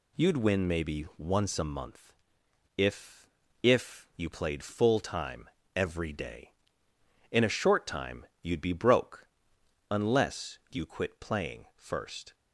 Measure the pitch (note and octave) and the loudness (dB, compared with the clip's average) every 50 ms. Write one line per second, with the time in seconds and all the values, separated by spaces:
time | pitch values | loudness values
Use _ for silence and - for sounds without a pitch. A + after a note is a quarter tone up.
0 | _ _ _ C#3+ D#3 F#3+ F3 C3 G#2+ G#2+ G2+ G2 F#2 F2 E2+ E2 D#2+ D#2+ D2+ D2+ | _ _ _ 2 2 2 2 2 2 4 4 4 2 2 0 0 0 -2 -4 -6
1 | D2+ E2 - - D#2 E2 F#2 G2+ G#2 G2 - - E2+ D2+ C#2+ C#2 B1+ A#1 - - | -8 -10 -12 -10 -4 0 0 0 0 0 -2 -4 -4 -4 -6 -8 -8 -10 -14 -20
2 | - - _ _ _ _ _ _ _ _ _ _ _ _ _ - G2 G2+ - - | -20 -20 _ _ _ _ _ _ _ _ _ _ _ _ _ 2 2 2 0 -2
3 | - - - - - _ _ _ _ _ _ _ - A#2+ B2+ A#2+ - - - - | -18 -20 -20 -20 -20 _ _ _ _ _ _ _ 4 4 4 4 2 -6 -16 -20
4 | - _ _ - E2+ D2+ - - F2+ D#2 D2 C#2+ - - - - A#2+ A#2 A2 G#2+ | -20 _ _ -8 -8 -8 -6 -4 -4 -4 -4 -6 -10 -16 0 4 4 6 6 4
5 | - - - F2 D2 C2 B1 B1 - - _ _ _ _ _ F#2 F#2+ E2+ E2 E2+ | 0 -4 -4 -4 -4 -6 -8 -14 -18 -20 _ _ _ _ _ -2 -2 0 -2 -6
6 | E2+ D#2 D2 - - A#1+ A1+ A#1 - - _ _ _ _ _ _ _ _ _ _ | -6 -6 -6 -10 -10 -10 -12 -14 -18 -20 _ _ _ _ _ _ _ _ _ _
7 | _ _ _ _ _ _ - A#2 A#2 G#2 - - - F3+ G3+ F3 - - - D2 | _ _ _ _ _ _ 2 2 2 2 0 2 4 4 4 4 2 -6 -8 -6
8 | C2 B1 B1 B1 - _ _ _ - E2 F2 D2+ - F2+ F2+ F2 - A#2 B2 F2 | -6 -8 -10 -14 -16 _ _ _ -4 -4 -4 -2 0 -2 -2 2 6 6 6 6
9 | - - - - - _ _ _ _ _ _ _ _ _ _ _ _ _ G#2 G#2 | 4 -4 -18 -20 -20 _ _ _ _ _ _ _ _ _ _ _ _ _ -2 -2
10 | G#2 G#2+ B2 C#3 G#2+ C#2+ - - - - - _ _ _ - E2+ D#2+ _ - - | 0 2 2 2 2 0 -4 -12 -14 -14 -16 _ _ _ -8 -8 -8 _ -6 -6
11 | F2+ - - _ - - A2+ G#2 F2 C2+ A#1+ A1+ G#1+ - _ _ - - - C2+ | -6 -6 -6 _ -8 -4 -4 -4 -4 -6 -8 -12 -18 -20 _ _ -10 -6 -6 -6
12 | - - - - - - _ _ _ _ | -6 -10 -14 -16 -16 -18 _ _ _ _